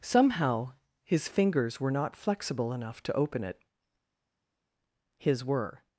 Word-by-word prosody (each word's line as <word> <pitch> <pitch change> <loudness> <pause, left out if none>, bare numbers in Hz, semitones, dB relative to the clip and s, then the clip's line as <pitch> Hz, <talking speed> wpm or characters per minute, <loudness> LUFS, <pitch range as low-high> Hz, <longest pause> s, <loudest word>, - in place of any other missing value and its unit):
Somehow 145 - +4 0.3
his 165 -3 +1
fingers 145 - +2
were 135 0 0
not 140 +2 -1
flexible 130 - -2
enough 120 -2 -8
to - - -2
open 140 -3 0
it. 90 -1 -8 1.6
His 135 -4 +1
were. 130 -5 -2
135 Hz, 120 wpm, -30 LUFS, 120-155 Hz, 1.6 s, Somehow